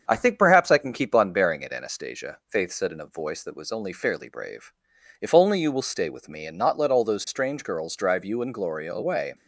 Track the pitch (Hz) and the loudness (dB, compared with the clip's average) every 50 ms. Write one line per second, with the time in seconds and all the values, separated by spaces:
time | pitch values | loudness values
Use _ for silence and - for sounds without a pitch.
0 | _ - - - - 247 214 - 202 170 185 175 170 - 156 143 - 131 117 - | _ 0 0 2 2 0 4 6 6 8 8 6 8 6 4 4 4 -2 -4 -4
1 | 135 110 - 113 104 95 87 98 92 85 80 71 67 62 64 62 64 62 - - | -2 4 4 4 4 4 4 2 2 2 2 -2 -6 -10 -10 -10 -8 -10 -12 -10
2 | 73 62 60 - 64 69 78 _ _ _ - 107 92 87 - - 98 90 80 78 | -10 -10 -10 -10 -10 -12 -12 _ _ _ -2 -2 -2 -2 -4 -4 -4 -4 -4 -8
3 | 76 71 - 82 78 76 78 - - - 76 73 78 - 113 113 104 92 90 - | -14 -12 -10 -6 -6 -6 -6 -8 -10 -12 -12 -12 -10 -8 -6 -6 -6 -8 -8 -2
4 | - 123 90 73 62 62 - 58 50 - 53 53 - - _ _ _ _ _ _ | -2 -2 -2 -2 -8 -14 -12 -12 -12 -12 -12 -16 -18 -20 _ _ _ _ _ _
5 | _ - - _ - 104 - 170 185 208 208 185 160 151 135 135 127 - - - | _ -20 -12 _ -2 6 8 8 8 8 4 2 0 0 0 -2 -4 -4 -2 -2
6 | 90 78 - - - - 76 78 78 80 80 90 120 147 - - 151 139 131 123 | -2 -4 -4 -10 -16 -14 -14 -12 -12 -10 -4 0 0 0 2 0 0 2 2 2
7 | 113 110 107 98 - - - - 131 131 143 139 - - 92 80 80 82 - - | 2 2 0 -2 -4 -6 -4 -2 -2 -2 -4 -6 -6 -6 -6 -4 -6 -8 -6 -2
8 | 104 92 92 92 92 98 110 120 120 131 120 110 95 85 78 78 78 82 - - | 0 0 0 0 -2 -4 -4 -4 -4 -6 -4 -4 -4 -4 -4 -6 -6 -6 -6 -4
9 | 131 175 175 123 71 69 - _ _ | -4 -2 -2 -2 -4 -6 -10 _ _